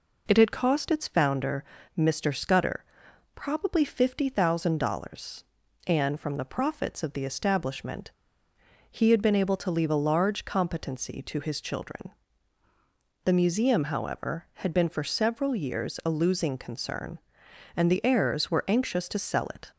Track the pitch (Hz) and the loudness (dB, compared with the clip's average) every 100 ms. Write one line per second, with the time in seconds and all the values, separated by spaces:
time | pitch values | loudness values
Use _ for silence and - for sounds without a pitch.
0 | _ _ - 208 220 - 254 285 - 311 | _ _ 4 6 6 4 0 0 0 -2
1 | - 175 143 139 135 135 - - - - | 2 2 2 2 -2 -4 -8 -20 -10 0
2 | 156 151 151 139 - 185 - - _ _ | 2 2 -2 -2 2 2 2 -6 _ _
3 | - - _ - - 311 - 330 285 - | -20 -20 _ -12 -6 -4 0 0 0 2
4 | 254 - 269 - 170 165 170 156 117 87 | 0 2 -2 2 2 2 0 0 0 -2
5 | - - - - _ _ _ _ - 160 | -8 -14 -14 -16 _ _ _ _ 0 2
6 | 139 147 147 139 131 - 277 - - - | 2 -2 -4 -4 -4 -2 -2 -2 -6 -4
7 | 147 139 135 - 196 190 135 - 127 - | -6 -4 -6 -2 0 0 -2 -6 -8 -8
8 | - _ _ _ _ _ _ _ _ - | -12 _ _ _ _ _ _ _ _ 2
9 | 226 226 214 202 190 190 - 165 156 151 | 4 4 4 2 2 0 0 0 2 2
10 | 147 160 196 208 - 196 175 165 - 131 | 2 2 2 -2 -4 -2 -2 -4 -6 -8
11 | - - - 147 151 151 - - - - | -8 -8 -6 -6 -4 -6 -6 -6 -6 -12
12 | - _ _ _ _ _ _ _ _ _ | -14 _ _ _ _ _ _ _ _ _
13 | _ _ - 180 175 175 254 208 143 135 | _ _ 2 4 2 2 2 2 0 -2
14 | 110 - 123 160 - - 185 170 170 - | -4 -6 -6 -6 -10 -6 0 2 0 -2
15 | 147 - 220 233 277 240 143 107 110 - | -4 0 -2 0 -2 -2 -2 -4 -6 -4
16 | 165 156 170 185 151 131 - 113 - - | -2 2 2 2 0 -2 -6 -8 -6 -6
17 | - - _ _ - - - - 170 180 | -8 -12 _ _ -20 -20 -10 0 2 2
18 | 254 247 131 156 - 165 - 226 262 180 | 2 2 2 0 0 -2 2 0 0 -4
19 | - 202 - 127 - - - | -4 -6 -2 -2 -2 -10 -16